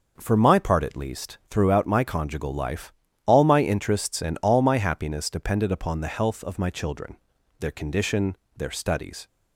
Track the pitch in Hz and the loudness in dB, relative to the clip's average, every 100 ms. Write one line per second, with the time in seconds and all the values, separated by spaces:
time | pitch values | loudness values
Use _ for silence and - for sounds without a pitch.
0 | _ - - 110 123 190 - 87 71 67 | _ -16 0 4 6 4 4 0 0 -6
1 | 67 64 - - _ 107 95 98 - 107 | -10 -10 -14 -18 _ 2 4 4 2 0
2 | 131 85 76 78 71 69 64 71 - _ | 0 -4 -4 -6 -6 -6 -6 -8 -12 _
3 | _ _ - 127 151 147 95 101 - 104 | _ _ 4 6 6 4 4 0 0 -2
4 | - - 82 82 101 123 131 131 95 78 | -2 -6 -4 -2 2 4 4 2 0 -2
5 | 76 76 - 82 - 101 107 92 82 80 | -4 -4 -6 -6 -2 -2 0 -2 -4 -4
6 | 78 - 110 - - 92 90 - 80 69 | -6 -2 -2 -2 -10 -4 -4 -4 -6 -6
7 | - - _ _ _ _ 78 - 151 101 | -12 -16 _ _ _ _ -8 -6 -4 -2
8 | - 104 98 92 _ - 69 - - 76 | 0 0 0 -4 _ -10 -8 -6 -4 -4
9 | 50 - - _ _ | -6 -16 -20 _ _